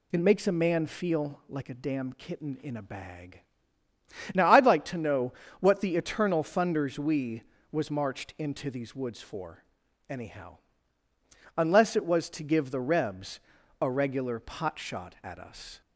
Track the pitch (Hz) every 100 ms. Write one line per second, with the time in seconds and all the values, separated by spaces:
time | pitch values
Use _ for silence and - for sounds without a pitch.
0 | _ 175 180 208 208 170 170 165 151 -
1 | 180 160 147 143 - 135 127 123 139 135
2 | 131 123 - 175 151 131 147 113 98 101
3 | 87 87 90 - _ _ _ _ _ _
4 | _ - - 180 175 247 254 165 - 175
5 | 156 139 123 - - - 185 196 196 165
6 | - - 208 165 147 190 180 156 139 135
7 | 147 151 123 113 - _ _ 151 151 147
8 | 143 127 - - 151 139 143 123 113 135
9 | 127 107 - 104 87 82 _ _ _ _
10 | _ 135 113 107 90 80 _ _ _ _
11 | _ _ _ - - - 160 196 226 220
12 | 170 170 - - 147 160 135 131 127 165
13 | 117 92 95 - _ _ _ _ 139 131
14 | 139 131 123 117 - - 156 - - 101
15 | 90 - 95 85 - - - - _